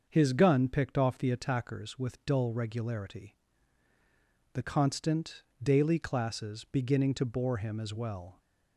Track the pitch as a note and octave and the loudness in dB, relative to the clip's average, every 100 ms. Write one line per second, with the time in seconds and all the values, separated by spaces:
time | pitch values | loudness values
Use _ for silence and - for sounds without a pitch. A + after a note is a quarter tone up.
0 | _ E3 C#3+ B2+ F#3+ C3 B2+ - B2+ - | _ 2 4 6 6 6 2 0 0 2
1 | C3 - C3 B2 - B2 - G2+ G2+ - | 2 2 -2 -2 -2 -4 -4 -12 -12 -6
2 | B2+ - - C#3 A#2+ A2+ A#2 A#2 A#2 A2+ | -8 -6 -2 0 0 -2 -4 -4 -6 -6
3 | G2 - G#2 _ _ _ _ _ _ _ | -8 -14 -18 _ _ _ _ _ _ _
4 | _ _ _ _ _ B2+ - D3+ C#3+ - | _ _ _ _ _ -8 -2 2 2 0
5 | D#3+ D#3 E3 - _ _ A#2+ C#3 D3+ E3 | -2 -2 -4 -14 _ _ 2 4 4 0
6 | - C3 A2+ - G#2+ G#2+ - C#3+ A#2+ C#3 | 0 -4 -4 -6 -10 -12 -4 -4 0 2
7 | C3+ B2+ B2+ B2+ B2+ A#2 A2 G#2+ G#2+ A2 | 2 0 -2 -2 -2 -2 -4 -6 -6 -6
8 | A#2 F#2+ F2 - _ _ _ | -6 -8 -12 -20 _ _ _